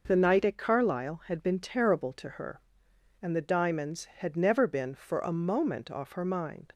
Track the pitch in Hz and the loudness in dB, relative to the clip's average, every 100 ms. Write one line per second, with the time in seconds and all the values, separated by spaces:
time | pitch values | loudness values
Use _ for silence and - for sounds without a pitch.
0 | - 185 180 190 208 - - 233 233 127 | 2 4 6 4 2 -2 0 2 2 0
1 | 131 165 - 170 185 185 - 247 233 160 | -4 -8 -6 -4 -2 -2 -2 0 2 2
2 | 127 - 139 - - - _ _ _ _ | 0 -8 -14 -10 -10 -12 _ _ _ _
3 | _ _ 180 165 147 180 175 160 147 170 | _ _ -2 -2 2 2 2 0 -4 -8
4 | - - 175 160 185 240 220 139 131 139 | -12 -8 -4 2 4 4 2 0 -4 -8
5 | - 165 - 170 170 226 302 131 - - | -4 -2 -2 -2 0 0 0 -2 -6 -8
6 | 135 - 180 185 156 - - | -8 -6 -4 -4 -6 -10 -18